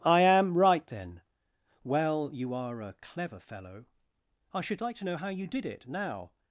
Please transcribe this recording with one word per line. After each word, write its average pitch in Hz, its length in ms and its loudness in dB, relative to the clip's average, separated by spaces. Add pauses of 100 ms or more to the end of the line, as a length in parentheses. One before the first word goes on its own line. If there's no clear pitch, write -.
"I 170 180 6
am 190 360 6
right, 180 300 6
then? 90 340 -12 (640)
Well, 151 500 0
you 123 220 -6
are 120 260 -8
a 98 200 -12
clever 165 380 -10
fellow. 95 460 -16 (640)
I 190 100 -4
should 196 200 -6
like 240 140 -6
to 196 100 -12
know 175 120 -2
how 180 120 -6
you 190 160 -8
did 262 200 -6
it, 120 220 -10
now?" 127 440 -8 (200)